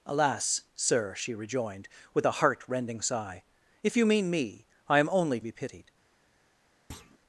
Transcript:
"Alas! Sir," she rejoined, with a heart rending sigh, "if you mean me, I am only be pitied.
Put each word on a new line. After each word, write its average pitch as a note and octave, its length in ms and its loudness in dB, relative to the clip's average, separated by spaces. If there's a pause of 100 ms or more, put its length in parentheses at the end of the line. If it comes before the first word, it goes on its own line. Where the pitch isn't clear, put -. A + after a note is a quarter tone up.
"Alas! C#3+ 580 0 (140)
Sir," G#2+ 380 0
she - 220 -6
rejoined, G#2+ 520 -6 (280)
with D3 100 2
a A#2+ 140 2
heart C#3 280 4
rending A#2+ 340 -4
sigh, A2 420 -4 (400)
"if G#3+ 120 0
you A#3 120 6
mean G#3 240 2
me, A2+ 340 -4 (240)
I C#3+ 80 6
am D3+ 140 4
only E3 320 2
be A2+ 80 -8
pitied. - 400 -12 (1400)